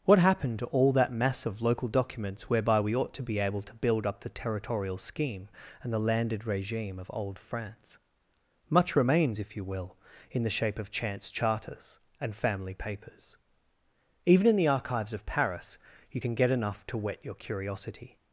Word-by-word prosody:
What 205 Hz, +2 st, +9 dB
happened 175 Hz, -, +4 dB
to 120 Hz, -, -3 dB
all 135 Hz, +1 st, +5 dB
that 130 Hz, -1 st, +4 dB
mass 125 Hz, +2 st, +2 dB
of 115 Hz, -1 st, -5 dB
local 120 Hz, +2 st, +1 dB
documents 110 Hz, -4 st, -2 dB
whereby 110 Hz, -2 st, +4 dB
we 105 Hz, +2 st, 0 dB
ought 130 Hz, -, -1 dB
to 135 Hz, -, -6 dB
be 110 Hz, -4 st, -3 dB
able 100 Hz, 0 st, 0 dB
to 105 Hz, +3 st, -16 dB
build 110 Hz, -2 st, +1 dB
up 100 Hz, -, -4 dB
the -, -, -7 dB
territorial 105 Hz, -4 st, -4 dB
scheme 100 Hz, -1 st, -2 dB, 0.4 s
and 120 Hz, -, -4 dB
the 110 Hz, -, +1 dB
landed 115 Hz, 0 st, 0 dB
regime 100 Hz, -1 st, -3 dB
of 90 Hz, 0 st, -11 dB
old 100 Hz, -3 st, -5 dB
France? 115 Hz, 0 st, -9 dB, 0.7 s
Much 180 Hz, +2 st, +5 dB
remains, 135 Hz, -4 st, +4 dB
if 105 Hz, -, -8 dB
you 105 Hz, -, -6 dB
will, 95 Hz, -1 st, -7 dB, 0.3 s
in 125 Hz, -, -1 dB
the 115 Hz, -, 0 dB
shape 110 Hz, +1 st, +1 dB
of 105 Hz, -2 st, -7 dB
chance 105 Hz, -2 st, -1 dB
charters 110 Hz, -1 st, -2 dB, 0.2 s
and 110 Hz, -, -4 dB
family 95 Hz, -3 st, -2 dB
papers. 105 Hz, +1 st, -10 dB, 0.9 s
Even 185 Hz, +5 st, +8 dB
in 230 Hz, -, +8 dB
the 180 Hz, -6 st, +4 dB
archives 125 Hz, -5 st, 0 dB
of 105 Hz, 0 st, -8 dB
Paris -, -, -1 dB, 0.3 s
you -, -, -4 dB
can 120 Hz, -, -2 dB
get 125 Hz, +2 st, +4 dB
enough 105 Hz, -6 st, -2 dB
to 120 Hz, -, -5 dB
whet 105 Hz, -2 st, -4 dB
your -, -, -8 dB
curiosity. 95 Hz, 0 st, -7 dB
110 Hz, 185 wpm, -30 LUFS, 100-125 Hz, 0.9 s, What